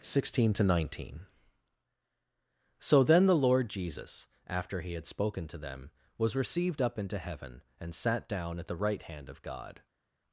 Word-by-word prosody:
Sixteen 120 -5 +3
to 105 - +2
nineteen 85 -2 -1 1.5
So 140 -3 +6
then 170 +7 +7
the 185 - +7
Lord 130 -5 +3
Jesus, 90 -6 -7 0.2
after 90 +1 -4
he 90 0 -7
had 85 -1 -8
spoken 105 -3 -2
to 85 0 -9
them, 70 -2 -11 0.3
was 115 +2 0
received 170 +3 0
up 120 -3 0
into 100 -1 -4
heaven, 75 -8 -10 0.2
and 85 0 -8
sat 115 +5 0
down 85 -4 -5
at 85 - -10
the 85 - -5
right 105 0 -1
hand 75 -4 -12
of 65 - -15
God. - - -11
95 Hz, 165 wpm, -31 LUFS, 85-120 Hz, 1.5 s, then